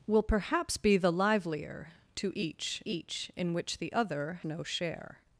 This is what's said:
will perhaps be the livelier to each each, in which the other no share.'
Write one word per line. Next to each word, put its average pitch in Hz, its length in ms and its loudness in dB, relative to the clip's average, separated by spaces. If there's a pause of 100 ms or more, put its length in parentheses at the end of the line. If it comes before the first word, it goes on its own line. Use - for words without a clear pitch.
will 214 160 6
perhaps 220 540 2
be 208 200 6
the 175 140 6
livelier 175 760 0 (260)
to 196 200 -2
each - 500 -6
each, - 500 -6
in 175 180 0
which - 240 -4
the - 140 -6
other 170 520 -2
no 156 180 -4
share.' - 580 -6 (180)